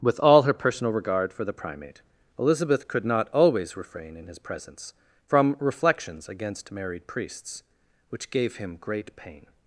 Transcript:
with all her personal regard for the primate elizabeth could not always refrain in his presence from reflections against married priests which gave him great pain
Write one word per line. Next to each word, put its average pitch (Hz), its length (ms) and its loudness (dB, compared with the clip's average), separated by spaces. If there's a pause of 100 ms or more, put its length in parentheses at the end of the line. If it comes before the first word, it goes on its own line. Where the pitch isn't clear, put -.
with 120 180 2
all 151 240 10
her 135 100 2
personal 123 380 0
regard 95 400 0
for 110 140 -8
the 98 80 -6
primate 73 480 -12 (380)
elizabeth 143 480 0
could 113 180 -4
not 113 240 0
always 127 480 2
refrain 80 400 -14
in 82 80 -16
his 87 140 -16
presence - 560 -14 (320)
from 139 320 4
reflections 139 720 -2
against 101 420 -10
married 95 380 -8
priests - 560 -10 (460)
which - 200 -12
gave 123 280 -2
him 90 180 -8
great 107 400 -8
pain 76 320 -18 (180)